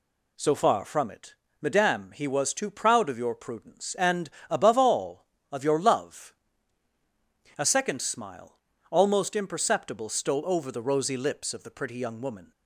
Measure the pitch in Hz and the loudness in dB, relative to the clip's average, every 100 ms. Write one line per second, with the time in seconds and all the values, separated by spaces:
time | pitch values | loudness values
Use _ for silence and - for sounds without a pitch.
0 | _ _ _ _ - 139 156 107 - 151 | _ _ _ _ 0 4 4 2 0 -2
1 | 117 90 - _ _ _ 147 190 208 110 | -2 -8 -20 _ _ _ 0 2 2 0
2 | 95 - 143 139 135 - 208 - 214 233 | -6 -8 -2 0 -2 -4 -8 0 4 4
3 | 160 117 120 113 - 113 - _ - - | 2 -2 -4 -4 -10 -12 -14 _ -12 0
4 | 180 175 165 - - 151 202 233 262 135 | 0 0 -4 -14 -6 4 6 6 4 2
5 | 92 90 _ _ _ 139 147 156 208 127 | -2 -12 _ _ _ -2 0 4 4 4
6 | 87 - - _ _ _ _ _ _ _ | -2 -18 -20 _ _ _ _ _ _ _
7 | _ _ _ _ _ - 143 269 262 135 | _ _ _ _ _ -4 0 2 0 -6
8 | - - 101 90 90 _ _ _ _ 165 | -6 -8 -12 -14 -20 _ _ _ _ 2
9 | 202 202 185 214 190 165 - 202 - 117 | 4 2 0 -6 -6 -6 -2 -2 -2 -10
10 | 110 - - 143 160 180 135 120 117 139 | -6 -4 -2 -2 0 -2 -2 -6 -2 0
11 | 131 131 135 - - 113 113 - 135 120 | -2 -4 -4 -4 -10 -10 -14 -10 -8 -6
12 | 120 113 131 104 80 _ | -6 -6 -10 -10 -18 _